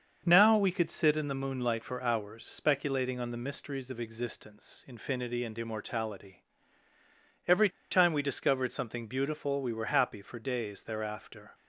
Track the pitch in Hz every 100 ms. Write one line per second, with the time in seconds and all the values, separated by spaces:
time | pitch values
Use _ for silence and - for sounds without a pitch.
0 | _ _ - 180 220 214 196 - 156 -
1 | 156 151 147 135 135 131 120 117 - 123
2 | 123 113 104 113 - - 156 143 143 135
3 | 127 123 120 120 127 143 - 139 123 117
4 | 117 113 120 - 110 104 - - - 120
5 | - 127 123 120 117 110 113 110 - 120
6 | 113 98 98 95 _ _ _ _ _ _
7 | _ _ _ _ - 180 208 _ _ 190
8 | 175 151 139 - 143 131 127 - 120 120
9 | 113 127 139 151 143 139 131 110 107 139
10 | 127 104 - 117 113 123 110 101 - 110
11 | 107 107 - 107 107 -